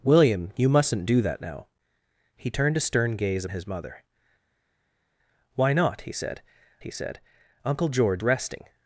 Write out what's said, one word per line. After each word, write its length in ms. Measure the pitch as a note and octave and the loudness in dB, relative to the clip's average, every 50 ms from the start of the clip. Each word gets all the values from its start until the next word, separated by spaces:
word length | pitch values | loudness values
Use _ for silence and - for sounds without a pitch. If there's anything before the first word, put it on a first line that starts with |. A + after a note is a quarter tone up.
| - | 4
"William, 480 | B2+ D3 E3+ D#3 A#2+ G#2 F2+ F2 G2+ - | 6 6 6 6 6 4 0 -4 -8 -2
you 120 | - B2+ | 0 2
mustn't 380 | C3 C#3 D3 C#3+ - A#2+ G2+ F2 | 4 4 4 2 2 -2 -4 0
do 160 | G2+ A#2+ B2 | 2 2 2
that 200 | G#2 F2+ D2 - | 2 2 -4 -4
now." 260 | - E2+ D2 - - _ _ _ _ _ _ _ _ _ _ _ _ _ _ | -8 -10 -12 -12 -16 _ _ _ _ _ _ _ _ _ _ _ _ _ _
He 140 | _ - B2+ | _ -10 -6
turned 260 | - - C#3 D3 D#3 | -2 0 0 0 0
a 40 | D#3+ | 0
stern 360 | - - - A#2+ A#2 A#2 A2+ | -2 0 0 0 0 0 -2
gaze 300 | G2+ G#2 G2 F#2+ F#2+ F2+ | -2 -2 -2 -2 -2 -4
his 180 | F2+ G2 F#2 F2 | -6 -8 -8 -8
mother. 380 | G2 F#2+ F2 D2+ C2+ - - _ _ _ _ _ _ _ _ _ _ _ _ _ _ _ _ _ _ _ _ _ _ _ _ _ _ _ _ _ _ _ | -8 -10 -8 -10 -12 -16 -16 _ _ _ _ _ _ _ _ _ _ _ _ _ _ _ _ _ _ _ _ _ _ _ _ _ _ _ _ _ _ _
"Why 200 | - C3 C3+ C#3 | 0 2 2 2
not?" 280 | E3 F3 B2+ - - | 2 0 0 -2 -4
he 120 | - - - | -14 -12 -10
said 280 | - - - - - _ _ _ _ _ _ _ _ | -8 -8 -8 -10 -12 _ _ _ _ _ _ _ _
he 120 | - - | -14 -14
said. 280 | - - - - - - _ _ _ _ _ _ _ _ _ | -10 -8 -10 -10 -10 -12 _ _ _ _ _ _ _ _ _
"Uncle 240 | B2 C#3+ - F3 D#3 | -6 -2 -2 -2 0
George 340 | B2+ B2+ A#2+ G2+ F#2+ F2+ | 2 2 2 2 2 0
resting." 440 | G#2+ A#2+ B2+ B2 - - - - - _ _ _ _ | 0 0 0 0 -4 -12 -12 -14 -16 _ _ _ _